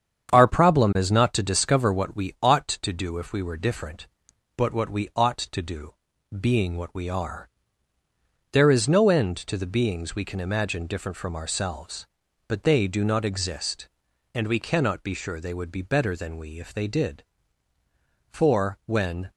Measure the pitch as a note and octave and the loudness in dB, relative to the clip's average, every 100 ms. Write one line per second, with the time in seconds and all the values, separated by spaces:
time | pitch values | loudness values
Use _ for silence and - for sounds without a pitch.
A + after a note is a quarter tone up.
0 | _ _ - B2 B2 - F3 D3+ A2 F#2+ | _ _ 4 8 8 6 6 6 4 2
1 | F#2+ A2 A#2+ - G2+ F#2+ - C#3 A#2+ F#2+ | 2 4 4 0 -2 -2 2 2 2 0
2 | F#2+ G#2+ F#2 _ B2 C#3+ - - - E2+ | -4 -4 -8 _ 4 4 2 -8 -6 -6
3 | F2+ E2+ E2+ G#2 E2+ E2 A2+ - D#2+ D#2+ | -6 -6 -6 -6 -6 -4 -4 -4 -10 -12
4 | - _ _ _ _ - A#2+ A2+ G#2+ G#2 | -20 _ _ _ _ -2 -2 0 -2 -4
5 | G#2 - A#2+ B2 - - E2 D#2+ D2+ _ | -4 2 2 0 -6 -6 -6 -10 -12 _
6 | _ _ _ G2+ A#2 B2 F2+ E2+ E2+ F#2 | _ _ _ -4 0 2 0 -4 -8 -8
7 | F2 F#2 E2 - - _ _ _ _ _ | -4 -4 -4 -8 -16 _ _ _ _ _
8 | _ _ _ _ _ C3+ D3 C3 A2 F3+ | _ _ _ _ _ 4 6 6 4 4
9 | A3 E3+ G2 F2+ - G2 F#2 A2+ A2+ F2 | 6 4 2 -2 -6 -6 -2 0 0 -2
10 | E2+ - F#2+ G2 F2+ G#2+ G#2 F2+ E2+ F#2 | -6 -6 -6 -6 -2 -2 -2 -4 -4 -6
11 | G2 E2+ F#2+ E2 D#2+ - F#2+ - - - | -6 -6 -8 -6 -6 -4 -4 -6 -12 -16
12 | - _ _ _ _ G#2+ D#3+ C#3+ G2 G2+ | -16 _ _ _ _ -2 2 4 2 0
13 | G#2 A2 G#2+ F#2+ F2+ D2+ - - - _ | 0 0 0 -4 -6 -6 -8 -8 -16 _
14 | _ _ _ B2 G#2+ A#2 - E3+ A#2+ F2+ | _ _ _ -6 -2 -2 0 0 0 -2
15 | G2+ F2+ - E2 F2 F2 F2 F#2+ F2+ C#3 | -6 -6 -8 -8 -6 -6 -6 -8 -2 0
16 | A#2 F2+ E2 D#2+ D#2 E2 - - G#2+ D3 | 0 -4 -8 -10 -12 -14 -10 -6 -4 -2
17 | A#2 C#2+ _ _ _ _ _ _ _ _ | -4 -6 _ _ _ _ _ _ _ _
18 | _ _ _ - D#3+ A2 G2 G2+ - A2 | _ _ _ 0 2 4 0 -4 -4 -2
19 | F#2 E2+ F#2+ | -2 -4 -8